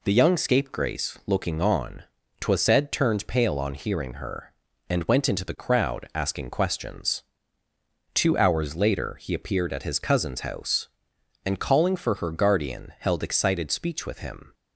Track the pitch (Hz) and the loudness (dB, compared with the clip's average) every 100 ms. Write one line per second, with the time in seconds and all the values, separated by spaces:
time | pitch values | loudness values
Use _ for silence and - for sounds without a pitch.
0 | - 101 151 180 - 127 135 - 67 52 | 4 6 6 4 2 2 2 -2 -2 -2
1 | - - - 98 87 80 98 87 58 50 | -10 -10 -2 0 0 0 2 2 -2 -12
2 | - _ _ _ - 95 - 117 147 - | -18 _ _ _ 0 2 4 2 2 0
3 | 127 107 - 127 113 71 69 69 - 90 | 0 0 0 0 2 0 -4 -4 -4 -2
4 | 65 64 62 50 - _ _ _ _ 90 | -4 -8 -8 -10 -14 _ _ _ _ -2
5 | 82 127 - 95 98 - - 123 73 58 | 2 2 2 -2 -4 -8 0 0 0 -4
6 | - 78 76 - 64 - 92 - 53 50 | -8 -4 -4 -4 -8 -2 -2 -2 -8 -6
7 | - - _ _ _ _ _ _ _ _ | -6 -6 _ _ _ _ _ _ _ _
8 | _ - 165 - 98 80 76 78 104 98 | _ 0 2 4 4 4 0 2 2 2
9 | 55 - - 85 - 95 87 69 78 71 | -2 -8 -4 -4 0 0 0 -4 -4 -6
10 | - 139 73 64 62 50 - - - _ | 0 0 0 -6 -8 -8 -4 -4 -6 _
11 | _ _ _ _ 95 98 - 139 180 190 | _ _ _ _ -4 -2 2 4 4 2
12 | - 104 82 80 101 95 71 55 50 - | -2 -2 -2 2 4 4 0 -6 -12 -4
13 | 98 85 82 - 98 90 80 - 85 - | -2 0 0 0 0 0 -2 -4 -4 -4
14 | - - 69 50 - _ _ | -8 -8 -10 -10 -16 _ _